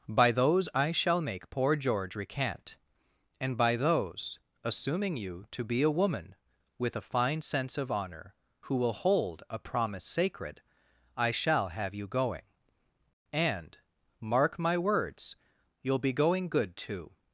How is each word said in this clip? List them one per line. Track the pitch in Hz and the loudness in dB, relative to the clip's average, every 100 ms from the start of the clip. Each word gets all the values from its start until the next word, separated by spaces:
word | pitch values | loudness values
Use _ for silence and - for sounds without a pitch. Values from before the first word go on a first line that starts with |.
| - | 0
By | 113 120 | 4 4
those | 117 135 180 180 | 6 4 4 2
I | 135 151 | 0 0
shall | 170 180 175 | 0 2 2
make | 147 95 - | 0 -6 -6
poor | - 135 151 | 0 2 2
George | 131 104 92 104 | 2 0 -2 -6
recant, | 98 - 127 - - - _ _ _ _ _ _ | -8 -4 -4 -4 -12 -20 _ _ _ _ _ _
and | 131 120 | -4 2
by | 117 117 | 2 4
those, | 143 156 92 - - - _ _ | 2 2 0 -4 -6 -6 _ _
assuming | 117 107 - 175 202 143 | -2 0 0 0 -2 -2
you | 98 87 107 | -4 -8 -10
to | - 110 | -8 -2
be | 120 | 2
a | 151 | 2
woman | 151 196 113 90 - _ _ _ _ | 2 0 0 -8 -20 _ _ _ _
with | 120 110 | -2 -2
a | - | -2
fine | 123 123 156 | 0 0 0
sense | - 139 127 - | -2 -2 -2 -4
of | 131 | -2
honor | 107 92 82 92 _ _ _ | -2 -4 -10 -16 _ _ _
who | - 131 | -2 2
will | 120 | 2
hold | 107 185 196 101 82 - | 2 2 4 2 -6 -10
a | 110 | -10
promise | - 123 113 98 - | -4 -2 -2 -2 -4
sacred, | - 185 - 78 - _ _ _ _ _ - | 0 -2 -2 -10 -10 _ _ _ _ _ 0
I | 120 | 0
shall | - - 151 95 | 2 2 2 2
have | 85 98 | -2 -4
you | 101 101 | -4 -4
going. | 123 127 90 _ _ _ _ _ _ _ _ _ | 0 0 -4 _ _ _ _ _ _ _ _ _
And, | 147 165 95 78 - _ _ _ _ | -2 0 -2 -8 -20 _ _ _ _
mark | 110 120 156 - | 0 2 2 2
my | 165 175 | 0 0
words, | 185 202 87 - - - _ _ _ _ | 0 0 -2 -6 -12 -12 _ _ _ _
you'll | 131 135 | -2 2
be | 135 | 0
going | 127 156 185 180 | 2 2 2 0
good, | 143 101 - | 0 -2 -6
too!" | - 98 76 _ _ | -8 -8 -8 _ _